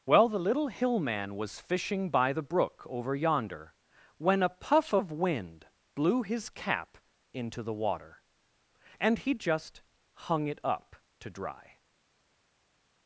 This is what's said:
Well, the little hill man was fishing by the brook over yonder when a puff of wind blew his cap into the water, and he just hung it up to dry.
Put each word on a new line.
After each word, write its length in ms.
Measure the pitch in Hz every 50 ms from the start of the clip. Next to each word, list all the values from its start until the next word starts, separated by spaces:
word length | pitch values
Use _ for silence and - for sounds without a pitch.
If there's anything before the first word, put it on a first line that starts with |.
| _
Well, 220 | - 143 185 226
the 120 | 240 214 190
little 280 | 170 190 254 294 302
hill 320 | 262 - - 247 254 240 208
man 360 | 156 123 110 104 101 98 101
was 240 | 98 107 101 - -
fishing 500 | - - 175 175 - - 202 190 190 175
by 240 | 135 131 127 131
the 100 | 139 156
brook 440 | 147 - 135 - 131 - - - - -
over 260 | 127 120 117 127 139
yonder 580 | 139 156 165 156 135 113 98 82 76 78 78 _ _ _ _ _ - - _ _
when 240 | _ 151 180 190 196
a 80 | 185 180
puff 440 | - _ - - 285 320 302 - -
of 180 | 190 208 165
wind 560 | 156 151 180 185 160 117 92 82 82 78 - - _ _ _ _ _
blew 300 | 143 147 170 233 254 214
his 260 | 175 226 233 - -
cap 480 | _ - - 208 143 87 82 _ - - _ _ _ _ _ _ -
into 300 | 131 120 113 - 123 110
the 100 | 113 110
water, 500 | 107 110 104 90 80 76 80 82 - _ _ _ _ _ _ _ _ _ _ _ _ _ - - _
and 200 | - 220 233 -
he 140 | - 262 277
just 480 | 220 - 180 160 160 - - - - _ _ _ _ _ _
hung 340 | _ - - - 170 156 151
it 140 | 147 143 - -
up 340 | 127 104 - - _ - - _ _ _ _
to 100 | - 113
dry. 480 | 87 95 95 78 67 67 - - - _ _ _ _ _ _ _ _ _ _ _ _ _ _ _ _ _ _ _ _ _ _ _ _ _ _